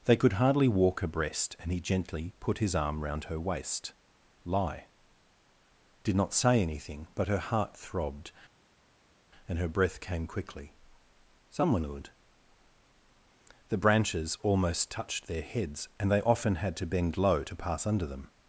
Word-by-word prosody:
They 120 - +8
could 125 0 +5
hardly 135 +6 +5
walk 95 -5 +4
abreast, - - -1
and 85 - -6
he 90 - -1
gently 90 -2 -3
put 105 - -1
his 105 -4 0
arm 75 -3 -1
round 75 +1 -5
her 80 - -6
waist; 85 -4 -3 0.5
lie 95 -2 -2 1.2
did - - +1
not 100 -2 +2
say 125 -3 +6
anything, 75 -2 -6
but - - -1
her - - +2
heart - - -2
throbbed, 70 0 -6 1.2
and 85 - -3
her 90 -1 -1
breath 95 +1 +1
came 85 -3 -5
quickly; 70 +1 -10 0.7
someone 80 -3 +1
would 70 -1 -12 1.6
the - - 0
branches 105 -7 +3
almost 90 -5 +2
touched - - -5
their 80 - -4
heads, 80 -5 -5
and 100 -1 +1
they 100 0 +5
often 115 -3 +3
had 95 -5 -3
to 95 - -4
bend 85 -2 -1
low 95 +1 +4
to - - -10
pass - - -4
under 105 -5 +1
them. 70 -1 -12
90 Hz, 155 wpm, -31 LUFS, 80-100 Hz, 1.6 s, They